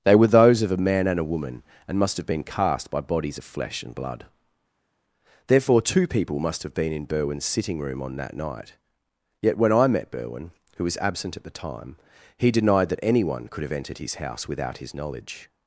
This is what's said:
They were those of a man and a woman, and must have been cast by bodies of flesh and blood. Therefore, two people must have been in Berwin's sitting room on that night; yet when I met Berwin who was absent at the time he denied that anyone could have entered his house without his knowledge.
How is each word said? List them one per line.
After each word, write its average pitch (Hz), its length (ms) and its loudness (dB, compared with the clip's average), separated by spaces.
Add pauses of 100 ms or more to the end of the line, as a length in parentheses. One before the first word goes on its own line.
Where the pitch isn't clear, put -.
They 101 120 8
were 113 120 8
those 113 360 8
of 95 80 -2
a 92 60 0
man 95 280 2
and 90 140 0
a 85 40 -2
woman, 73 400 -6 (240)
and 95 120 -2
must 98 180 0
have 85 80 -8
been 78 180 -2
cast 85 460 -2
by 73 120 -4
bodies 76 360 -4
of - 80 -14
flesh - 400 -8
and 60 100 -14
blood. 65 320 -10 (1200)
Therefore, 131 340 6
two 185 260 2
people 78 320 -2
must 80 240 -4
have 73 100 -10
been 80 200 -2
in 76 120 -6
Berwin's 73 400 -4
sitting 101 340 -4
room 67 220 -6
on 65 140 -8
that 67 220 -10
night; 69 380 -10 (680)
yet 107 160 2
when 110 160 4
I 123 140 6
met 110 240 -2
Berwin 62 400 -10 (260)
who 90 80 -2
was 85 140 0
absent 92 360 -4
at - 80 -14
the 82 60 -14
time - 480 -12 (400)
he 123 140 4
denied 104 360 4
that 80 160 -4
anyone 80 460 0
could 76 160 -6
have 67 80 -6
entered 71 260 -8
his - 240 -8
house 62 260 -8
without 67 300 -6
his 64 160 -14
knowledge. 73 560 -10 (160)